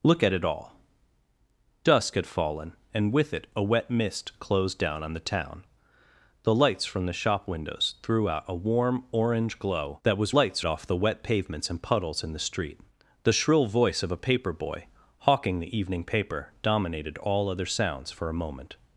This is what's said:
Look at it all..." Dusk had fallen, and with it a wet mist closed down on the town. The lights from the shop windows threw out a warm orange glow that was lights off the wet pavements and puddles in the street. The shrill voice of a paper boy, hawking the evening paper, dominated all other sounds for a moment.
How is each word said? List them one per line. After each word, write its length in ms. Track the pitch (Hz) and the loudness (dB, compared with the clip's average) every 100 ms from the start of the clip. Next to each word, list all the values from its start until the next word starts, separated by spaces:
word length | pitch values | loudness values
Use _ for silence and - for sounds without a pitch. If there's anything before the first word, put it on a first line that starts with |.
Look 200 | 151 165 | 4 4
at 100 | 104 | 2
it 100 | 92 | 2
all..." 360 | 85 76 - - _ _ _ _ _ _ _ _ _ _ | 0 -2 -8 -20 _ _ _ _ _ _ _ _ _ _
Dusk 320 | - 135 - | 4 4 4
had 100 | 101 | -4
fallen, 500 | - - 78 76 80 - _ | -2 -2 -2 -2 -10 -14 _
and 220 | 110 104 | 0 2
with 220 | 135 147 | 2 0
it 100 | 82 - | -4 -4
a 60 | 113 | -2
wet 300 | 101 117 - | 2 0 2
mist 400 | 117 104 - - - | 0 0 -4 -12 -14
closed 400 | - 98 95 - | 0 2 2 0
down 240 | 85 78 | -2 -2
on 100 | 78 | -6
the 60 | 80 | -6
town. 440 | - 98 71 87 - _ _ _ _ _ _ _ | -4 -4 -4 -12 -18 _ _ _ _ _ _ _
The 140 | - | 2
lights 300 | 110 143 92 | 4 4 2
from 200 | - 101 | -4 -2
the 80 | 90 | -2
shop 340 | 87 110 101 - | 0 0 0 -2
windows 480 | 82 76 - - - | -6 -6 -4 -4 -4
threw 260 | - 113 104 | 0 2 2
out 160 | 78 - | -2 -4
a 80 | |
warm 500 | 90 101 117 123 127 127 | -4 0 2 2 0 -2
orange 480 | 113 117 113 113 - | 0 2 2 -2 -2
glow 400 | 98 85 71 73 | -2 -2 -4 0
that 160 | 113 101 | 2 2
was 180 | 104 | 2
lights 300 | 135 113 - | 4 2 0
off 220 | 85 80 - | -2 -4 -2
the 100 | 90 | 0
wet 240 | 104 - | 0 -2
pavements 460 | - 107 90 76 - | -2 -2 -2 -6 -6
and 140 | 87 | -6
puddles 400 | - 113 85 76 | 0 0 0 -6
in 100 | 82 | -6
the 60 | 78 | -6
street. 400 | - - 76 - - _ _ _ | -6 -4 -6 -8 -20 _ _ _
The 80 | 120 | 2
shrill 340 | 110 - 156 117 | 2 4 4 4
voice 380 | 113 113 - | 4 2 2
of 80 | 87 | -4
a 40 | 87 | -4
paper 360 | - 127 95 | 0 0 0
boy, 340 | 80 76 76 - _ _ _ | -6 -6 -8 -12 _ _ _
hawking 400 | - 139 101 90 | 2 2 0 -4
the 180 | 85 110 | -4 -4
evening 280 | 92 90 | -2 -4
paper, 480 | 82 110 95 76 69 _ | -2 -4 -4 -8 -12 _
dominated 560 | 110 107 90 80 76 73 | -2 0 -2 -4 -8 -6
all 300 | 104 101 98 | -2 -2 -2
other 180 | 92 90 | -4 -4
sounds 460 | - 98 67 67 | -2 -2 -2 -12
for 160 | - 82 | -8 -6
a 60 | |
moment. 420 | 82 80 67 69 - _ | -4 -6 -8 -16 -20 _